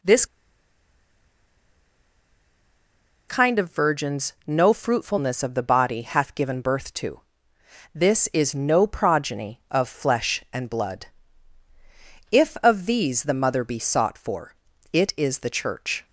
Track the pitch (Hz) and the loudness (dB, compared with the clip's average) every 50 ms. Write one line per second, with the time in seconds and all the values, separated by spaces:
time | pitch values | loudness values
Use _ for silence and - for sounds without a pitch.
0 | _ 180 214 - - _ _ _ _ _ _ _ _ _ _ _ _ _ _ _ | _ 4 4 4 4 _ _ _ _ _ _ _ _ _ _ _ _ _ _ _
1 | _ _ _ _ _ _ _ _ _ _ _ _ _ _ _ _ _ _ _ _ | _ _ _ _ _ _ _ _ _ _ _ _ _ _ _ _ _ _ _ _
2 | _ _ _ _ _ _ _ _ _ _ _ _ _ _ _ _ _ _ _ _ | _ _ _ _ _ _ _ _ _ _ _ _ _ _ _ _ _ _ _ _
3 | _ _ _ _ _ _ - - 247 247 240 214 - - _ - 147 151 151 147 | _ _ _ _ _ _ 2 2 2 4 4 0 -2 -2 _ 0 0 0 0 0
4 | 147 143 143 143 - - _ _ _ - 151 156 175 202 226 - - - 240 226 | -2 -4 -4 -4 -6 -8 _ _ _ -4 2 4 4 4 4 2 -2 -2 -2 -2
5 | - - 202 202 139 131 123 - - 127 123 127 120 - 127 127 127 120 120 113 | -2 -4 -4 -2 -2 -2 -2 -2 -6 -4 -4 -4 0 2 2 2 2 0 -2 -8
6 | 117 - - 156 139 - - - 143 131 131 127 120 127 135 135 - - _ - | -8 -2 -2 -2 -2 0 -4 -4 -4 -4 -4 -4 -2 -2 -2 -2 -4 -8 _ -8
7 | - 92 71 - _ _ _ _ _ _ _ _ _ _ - - - _ _ 151 | -8 -8 -10 -10 _ _ _ _ _ _ _ _ _ _ -20 -20 -20 _ _ 2
8 | 175 190 220 - - - - 160 147 135 - 139 139 147 156 180 202 208 - - | 2 4 4 2 0 0 0 0 0 0 -2 -2 0 2 4 4 4 2 0 0
9 | 214 180 165 151 139 - 117 104 110 101 117 _ _ _ - 135 127 - - - | 2 2 2 2 0 -4 -8 -8 -10 -10 -12 _ _ _ 0 0 0 -2 -6 -4
10 | - 143 123 113 - - - - - _ - 127 127 113 117 113 104 95 95 - | 0 0 0 2 0 -4 -4 -6 -8 _ -8 -8 -8 -6 -4 -4 -4 -4 -6 -12
11 | - - _ - _ _ _ - _ - - - _ _ - - - - _ - | -14 -20 _ -20 _ _ _ -20 _ -20 -20 -20 _ _ -20 -20 -20 -20 _ -20
12 | - - - - - _ - 254 311 302 - - - 233 226 196 175 196 240 240 | -20 -20 -20 -20 -6 _ 4 4 4 4 0 2 4 4 4 4 -2 -2 -2 0
13 | 185 135 127 - - 143 135 131 131 131 127 131 120 - 123 113 - - - 139 | 0 -2 -2 -2 -2 -2 -2 0 0 0 0 -2 -4 -4 -6 -6 -4 -2 0 0
14 | 113 - - - _ 117 101 - 87 - _ _ _ _ _ _ _ _ - 160 | 0 0 -2 -8 _ -8 -8 -8 -10 -16 _ _ _ _ _ _ _ _ 0 0
15 | 190 - - - 151 135 127 - - 120 - - - 120 85 - _ - - - | 0 0 -2 -4 -2 -2 -2 -4 -6 -6 -6 -4 -6 -6 -8 -6 _ -8 -8 -8
16 | - _ | -8 _